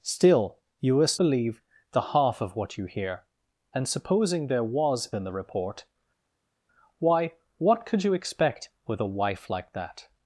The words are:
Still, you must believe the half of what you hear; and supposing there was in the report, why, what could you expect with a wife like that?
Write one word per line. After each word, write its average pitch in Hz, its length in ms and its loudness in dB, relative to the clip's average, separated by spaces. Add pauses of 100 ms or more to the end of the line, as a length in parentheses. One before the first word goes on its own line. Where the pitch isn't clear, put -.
Still, 135 560 4 (220)
you 131 160 2
must 151 260 2
believe 123 460 0 (300)
the 123 80 2
half 135 400 2
of 101 160 -4
what 101 200 -4
you 98 100 -6
hear; 95 380 -6 (480)
and 127 160 -4
supposing 175 580 -2
there 123 180 0
was 127 500 -2
in 98 100 -6
the 95 80 -8
report, 95 520 -6 (1120)
why, 165 340 2 (260)
what 220 280 2
could 196 180 -2
you 202 80 2
expect - 580 -2 (160)
with 110 140 -4
a 110 60 0
wife 98 420 -4
like 92 240 -6
that? - 360 -10 (160)